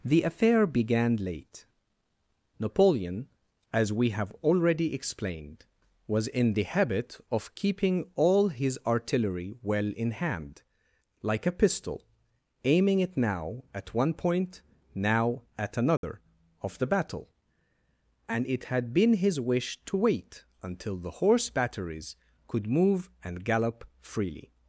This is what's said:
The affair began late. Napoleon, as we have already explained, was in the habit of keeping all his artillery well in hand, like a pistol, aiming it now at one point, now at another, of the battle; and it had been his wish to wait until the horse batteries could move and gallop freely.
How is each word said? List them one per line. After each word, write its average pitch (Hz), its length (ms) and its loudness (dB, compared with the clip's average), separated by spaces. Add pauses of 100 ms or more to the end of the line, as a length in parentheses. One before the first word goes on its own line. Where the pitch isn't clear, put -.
The 147 200 2
affair 220 420 2
began 120 520 2
late. 90 500 -8 (920)
Napoleon, 110 680 2 (440)
as 110 220 2
we 120 160 2
have 104 220 -2 (120)
already 165 520 2
explained, 80 720 -8 (420)
was 107 200 0
in 120 260 2
the 101 100 2
habit 120 560 -2 (120)
of - 220 -4
keeping 190 640 0
all 190 320 4
his 131 400 -2
artillery 104 760 0
well 104 340 0
in 117 140 -2
hand, 101 540 -6 (580)
like 107 240 -2
a 180 60 2
pistol, - 520 0 (600)
aiming 190 360 4
it 185 160 -2
now 104 480 -2 (120)
at - 180 -10
one 135 220 0
point, 180 480 -2 (320)
now 113 480 0 (120)
at - 220 -6
another, 131 420 0 (440)
of - 160 -8
the 127 80 0
battle; 165 420 -2 (1000)
and 123 200 -2
it 127 180 -4
had 123 300 -2
been 220 220 4
his 185 220 0
wish 123 460 -2
to - 140 -4
wait 190 480 -2 (160)
until 92 340 -8
the 87 240 -10
horse 226 300 2
batteries 90 680 -6 (320)
could 107 180 -2
move 180 440 0 (120)
and 90 220 -8
gallop 113 400 -2 (160)
freely. - 540 -8 (140)